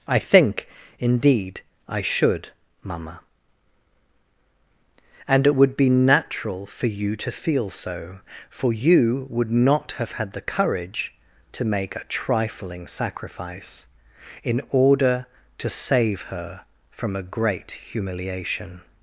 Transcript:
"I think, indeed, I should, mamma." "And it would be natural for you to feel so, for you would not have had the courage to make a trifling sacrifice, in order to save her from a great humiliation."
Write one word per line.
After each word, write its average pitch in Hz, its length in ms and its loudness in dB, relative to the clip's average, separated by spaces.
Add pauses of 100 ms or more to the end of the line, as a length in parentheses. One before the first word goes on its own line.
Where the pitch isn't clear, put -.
"I 127 120 2
think, 143 480 4 (320)
indeed, 120 640 2 (260)
I 107 140 -4
should, 98 480 0 (340)
mamma." 82 380 -10 (2000)
"And 135 180 4
it 147 100 6
would 135 240 6
be 135 140 4
natural 127 760 2
for - 200 -6
you 104 300 -2
to - 140 -6
feel 131 380 -2
so, 90 520 -8 (280)
for 120 240 -2
you 127 560 2
would 117 220 -2
not 127 420 2
have - 200 -6
had 101 200 -6
the 98 80 -10
courage 104 760 -4 (380)
to 123 120 -4
make 101 320 -2
a - 80 -10
trifling 98 840 -4
sacrifice, - 1000 -8 (560)
in 120 180 0 (100)
order 131 560 4 (320)
to 117 100 -4
save 113 540 0
her 87 400 -10 (280)
from 98 260 -6
a 95 60 -6
great 98 500 -4
humiliation." 92 1080 -6 (200)